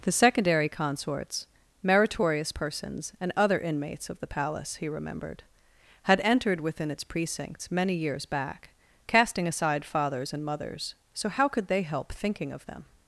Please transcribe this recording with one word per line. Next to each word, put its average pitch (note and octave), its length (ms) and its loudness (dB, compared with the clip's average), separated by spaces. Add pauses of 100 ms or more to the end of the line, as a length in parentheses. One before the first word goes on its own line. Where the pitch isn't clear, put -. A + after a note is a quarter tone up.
The F#3+ 80 2
secondary F3 560 4
consorts, - 800 -4 (360)
meritorious F3 680 4
persons - 720 -6
and F3+ 160 -4
other G3 240 4
inmates D3+ 500 -4
of - 120 -10
the D#3+ 60 -6
Palace, - 500 -4
he D#3+ 100 -6
remembered, D#3 560 -8 (600)
had F#3+ 180 6
entered G#3 400 2
within D#3 280 -2
its C#3+ 140 -6
precincts - 680 -6
many F#3 240 2
years D#3 300 -2
back, - 460 -6 (360)
casting A3+ 400 4
aside D3+ 360 0
fathers C#3+ 500 -2
and D3+ 120 -6
mothers, - 500 -6 (180)
so - 140 -4
how C4+ 220 2
could G3+ 180 0
they F#3+ 140 2
help D3+ 320 -4
thinking F3+ 400 -2
of C3+ 120 -12
them? - 200 -14 (220)